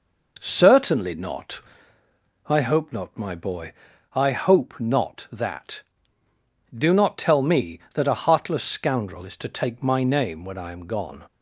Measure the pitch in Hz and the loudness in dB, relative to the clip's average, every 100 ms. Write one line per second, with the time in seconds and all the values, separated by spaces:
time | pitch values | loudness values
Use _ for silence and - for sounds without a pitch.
0 | _ _ _ - - - 180 240 - 143 | _ _ _ -14 -8 6 8 8 4 -2
1 | 90 80 90 67 - - - - _ _ | -2 -6 -6 -8 -10 -16 -16 -20 _ _
2 | _ _ _ _ - 151 120 156 156 110 | _ _ _ _ 0 0 2 0 0 -8
3 | 90 - 101 87 98 90 82 _ - _ | -8 -8 -8 -6 -6 -6 -8 _ -20 _
4 | _ 131 139 127 - 190 - - 113 131 | _ 0 0 0 4 4 4 -6 0 0
5 | 85 - - 107 110 69 - - _ _ | 0 -8 -18 -6 -6 -6 -14 -18 _ _
6 | _ _ _ _ _ _ _ 117 156 190 | _ _ _ _ _ _ _ -2 2 4
7 | 202 - - 147 139 165 85 82 - - | 2 0 2 2 4 0 0 -12 -8 -2
8 | 139 120 - 160 - 151 - - 151 131 | -2 0 2 2 2 -4 -4 -4 -2 -2
9 | 101 90 90 - - - 131 120 131 131 | -4 -10 -14 -10 -10 -4 -4 -2 0 2
10 | 127 143 110 80 90 95 87 87 87 107 | 2 0 -2 -6 -10 -10 -10 -10 -6 -6
11 | 85 71 - _ | -6 -12 -20 _